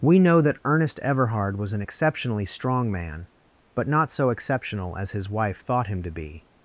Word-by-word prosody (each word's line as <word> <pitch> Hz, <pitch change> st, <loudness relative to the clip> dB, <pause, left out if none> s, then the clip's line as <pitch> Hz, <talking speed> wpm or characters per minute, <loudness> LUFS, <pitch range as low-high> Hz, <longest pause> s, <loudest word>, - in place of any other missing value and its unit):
We 165 Hz, +7 st, +8 dB
know 170 Hz, -3 st, +8 dB
that 150 Hz, -3 st, +2 dB
Ernest 155 Hz, +1 st, +2 dB
Everhard 110 Hz, -7 st, 0 dB
was 105 Hz, 0 st, -4 dB
an 105 Hz, -, -3 dB
exceptionally 120 Hz, -4 st, -1 dB
strong 125 Hz, +3 st, -1 dB
man, 85 Hz, -2 st, -7 dB, 0.5 s
but -, -, -2 dB
not 155 Hz, +1 st, +3 dB
so 135 Hz, -3 st, +2 dB
exceptional 105 Hz, -8 st, -2 dB
as 95 Hz, 0 st, -4 dB
his 100 Hz, -2 st, -6 dB
wife 105 Hz, -3 st, -2 dB
thought 125 Hz, -3 st, -1 dB
him 95 Hz, -3 st, -5 dB
to 90 Hz, -1 st, -8 dB
be. 80 Hz, -1 st, -12 dB
110 Hz, 190 wpm, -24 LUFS, 95-140 Hz, 0.5 s, We